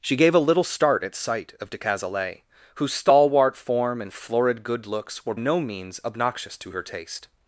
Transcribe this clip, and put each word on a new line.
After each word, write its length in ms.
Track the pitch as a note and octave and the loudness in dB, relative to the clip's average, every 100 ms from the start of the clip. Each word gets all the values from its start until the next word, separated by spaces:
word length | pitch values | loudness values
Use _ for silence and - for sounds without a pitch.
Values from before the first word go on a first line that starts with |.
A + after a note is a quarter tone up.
She 140 | - | -2
gave 180 | C3+ D#3+ | 4 6
a 60 | E3+ | 6
little 240 | D3 E3 | 4 2
start 400 | E3+ - D3 - | 2 2 2 2
at 100 | F#2+ | -2
sight 400 | - - A2+ - - | -6 -4 -4 -6 -14
of 80 | G#2 | -12
de 80 | G#2 | -6
Cazalet, 640 | A2 G2+ F#2+ G2 F#2 - _ _ _ | -2 -2 -2 -4 -4 -8 _ _ _
whose 180 | - C#3+ | -6 -4
stalwart 600 | - - C#3+ D3 C#3 C3 | 0 6 6 6 4 2
form 460 | - - A#2+ B2 A#2+ | 0 -2 0 0 -4
and 100 | G2+ | -10
florid 520 | - - A#2 B2 A#2 | -12 -2 2 2 0
good 240 | G#2+ A#2+ A2 | -4 -6 -4
looks 380 | G#2+ - - | -8 -6 -10
were 100 | - G#2+ | -6 -4
no 220 | B2 F3 | -2 -2
means 400 | C3+ G2 F#2 - | -2 -8 -12 -8
obnoxious 520 | A#2 A2 B2 - - - | -8 -2 -2 -2 -14 -12
to 120 | F#2 | -8
her 120 | F#2 | -8
taste. 460 | - F#2 E2 - - _ | -8 -12 -12 -14 -16 _